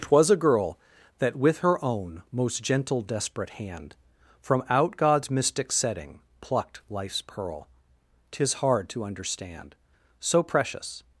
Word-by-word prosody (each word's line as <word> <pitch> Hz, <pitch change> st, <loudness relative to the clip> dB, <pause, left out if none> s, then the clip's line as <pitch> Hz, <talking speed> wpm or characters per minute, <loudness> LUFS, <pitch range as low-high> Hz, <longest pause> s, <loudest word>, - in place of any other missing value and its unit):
'Twas 150 Hz, +2 st, +6 dB
a 210 Hz, -, +9 dB
girl 160 Hz, -5 st, +2 dB, 0.4 s
That 125 Hz, -3 st, +1 dB
with 155 Hz, +4 st, +3 dB
her 180 Hz, -3 st, +3 dB
own 95 Hz, -8 st, -4 dB
most 120 Hz, -1 st, -2 dB
gentle 130 Hz, +2 st, 0 dB
desperate 105 Hz, 0 st, -5 dB
hand 85 Hz, -9 st, -12 dB, 0.5 s
From 130 Hz, -1 st, +1 dB
out 140 Hz, +7 st, +3 dB
God's 150 Hz, -2 st, +4 dB
mystic 130 Hz, -1 st, 0 dB
setting -, -, -1 dB, 0.2 s
plucked -, -, -3 dB
life's 95 Hz, -2 st, -4 dB
pearl -, -, -10 dB, 0.6 s
'Tis 140 Hz, -2 st, +1 dB
hard 125 Hz, -, +1 dB
to 120 Hz, -, -6 dB
understand. 95 Hz, -4 st, -8 dB, 0.4 s
So 170 Hz, -, +4 dB
precious 65 Hz, -, -2 dB
125 Hz, 135 wpm, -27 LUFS, 95-145 Hz, 0.6 s, a